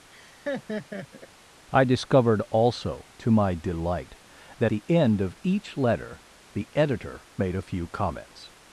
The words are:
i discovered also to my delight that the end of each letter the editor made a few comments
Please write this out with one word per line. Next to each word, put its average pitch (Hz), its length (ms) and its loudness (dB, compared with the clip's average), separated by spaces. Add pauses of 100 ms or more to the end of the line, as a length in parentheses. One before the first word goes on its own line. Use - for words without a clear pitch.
(1700)
i 131 120 6
discovered 120 680 4
also - 580 0 (120)
to 120 100 -2
my 104 240 4
delight 85 600 -6 (420)
that 110 140 2
the 107 200 -2
end 123 320 4
of 92 220 -4
each 190 340 -4
letter 82 460 -2 (300)
the 104 220 -6
editor 131 500 -2 (120)
made 92 180 -2
a 95 60 -2
few 87 280 -6
comments - 640 -8 (200)